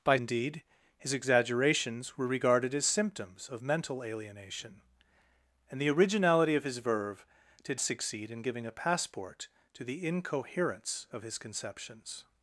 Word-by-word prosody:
By 140 -2 +7
indeed, 125 +5 -1 0.3
his 140 -2 -3
exaggerations 125 0 +3
were 130 -2 -1
regarded 125 +1 +3
as 145 -1 +1
symptoms 140 - 0
of 120 -2 -10
mental 145 -1 -2
alienation; 105 -4 -9 0.9
and 130 - -8
the 145 - +3
originality 170 -2 +6
of 145 -1 +1
his 130 -3 -3
verve 105 -4 -2 0.4
did - - -3
succeed 110 0 -2
in 115 0 -10
giving 120 -2 -4
a 115 - -8
passport 175 - -3 0.3
to - - -11
the 140 +8 -6
incoherence 170 -1 -2
of - - -9
his 115 -1 -6
conceptions. 110 +1 -9
130 Hz, 140 wpm, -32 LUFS, 115-150 Hz, 0.9 s, By